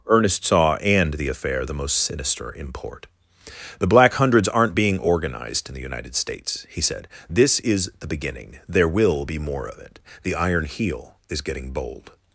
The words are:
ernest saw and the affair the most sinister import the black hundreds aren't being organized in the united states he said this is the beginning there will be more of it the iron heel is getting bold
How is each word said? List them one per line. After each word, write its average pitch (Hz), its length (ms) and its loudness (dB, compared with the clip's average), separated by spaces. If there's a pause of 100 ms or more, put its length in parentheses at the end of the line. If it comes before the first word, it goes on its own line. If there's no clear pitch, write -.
ernest 110 380 4
saw 80 300 4
and 95 380 2
the 71 140 -4
affair 65 380 -4
the 64 80 -8
most 71 240 -2
sinister - 560 -4
import - 540 -12 (720)
the 101 80 0
black 123 260 8
hundreds 120 340 4
aren't 113 300 0
being 104 240 2
organized 64 720 -2
in 65 60 -12
the 65 60 -8
united 60 340 -10
states - 540 -8
he - 120 -6
said - 260 -4 (220)
this 117 300 4
is 101 300 0 (100)
the - 80 -12
beginning 65 500 -8 (100)
there 87 200 4
will 82 380 2
be 78 140 -6
more 71 300 -4
of - 100 -14
it - 220 -20 (240)
the 92 120 -2
iron 85 300 0
heel 73 500 -4 (140)
is 76 120 -4
getting 65 300 -8
bold 64 400 -8 (220)